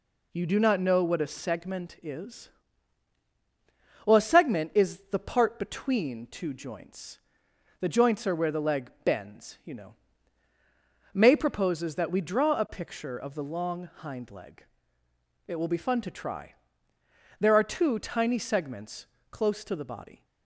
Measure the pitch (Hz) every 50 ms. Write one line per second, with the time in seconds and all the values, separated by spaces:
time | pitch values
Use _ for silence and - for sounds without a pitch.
0 | _ _ _ _ _ _ _ 170 175 156 190 208 220 220 208 185 185 185 185 180
1 | 180 165 175 156 151 139 - - - 185 170 170 170 185 190 185 175 - - -
2 | - 156 131 147 190 247 - - - - _ _ _ _ _ _ _ _ _ _
3 | _ _ _ _ _ _ _ _ _ _ _ _ _ _ _ _ _ _ _ -
4 | - - 220 214 208 - - 349 359 294 202 165 160 160 - 208 196 170 165 -
5 | - _ - 190 - - - 247 233 - - - 196 - - - - - 262 233
6 | 165 135 120 113 117 - - - 185 156 131 127 - 131 110 92 87 - - -
7 | - - - _ _ _ _ _ _ _ _ _ _ _ _ _ - 175 - 233
8 | 240 240 220 - - 202 175 160 165 156 147 156 147 151 147 139 123 - _ _
9 | _ 175 143 110 98 101 104 117 - - - _ _ - 139 110 101 98 107 _
10 | _ _ _ _ _ _ _ _ _ _ _ _ _ _ _ _ _ _ _ _
11 | _ _ _ 190 214 240 294 - - 285 - - 196 185 175 151 170 165 143 180
12 | 170 - 175 196 165 - 180 240 294 311 - 214 208 - - - 170 - - -
13 | - 139 123 120 - 143 139 151 143 143 160 170 175 180 175 175 175 165 - -
14 | - 151 135 123 123 - 104 95 92 - - - - _ _ _ _ _ _ _
15 | _ _ _ _ _ _ _ _ _ - 175 160 165 165 170 165 - - 151 240
16 | - 165 - - - 135 98 73 73 - _ _ _ _ _ _ _ _ _ _
17 | _ _ _ _ _ _ - _ 190 214 214 214 214 - - - 349 302 233 208
18 | - - - 233 226 233 247 233 - - 226 190 160 135 120 101 107 - - -
19 | - _ _ _ _ _ - - 220 214 202 208 - - 196 147 147 131 117 101
20 | - - - _ _ _ _ _ _